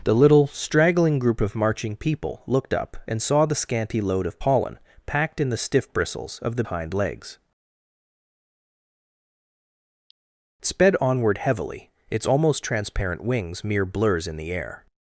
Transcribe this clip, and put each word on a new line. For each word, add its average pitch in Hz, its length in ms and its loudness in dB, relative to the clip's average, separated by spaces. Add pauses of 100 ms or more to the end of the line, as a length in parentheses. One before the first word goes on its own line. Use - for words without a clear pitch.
The 107 120 2
little, 147 320 8
straggling 160 720 2
group 120 220 0
of 104 120 0
marching 107 420 -2
people - 520 -4
looked 131 260 0
up - 240 -4 (100)
and 110 140 -4
saw 151 240 4
the 156 80 -4
scanty 113 480 -2
load 95 240 0
of 85 140 -6
pollen 135 420 0 (280)
packed 151 340 -4
in 135 80 0
the 117 80 -2
stiff - 360 -2
bristles - 480 -4
of 117 140 -4
the 123 80 -2
hind 82 300 -6
legs. 90 440 -4 (3250)
Sped 185 360 4
onward 127 360 2
heavily, - 540 -4 (180)
its - 160 -4
almost 147 380 2
transparent 101 600 -4
wings 98 400 -4
mere 104 220 0
blurs 95 420 0
in 78 100 -8
the 80 160 -6
air. 67 320 -8 (160)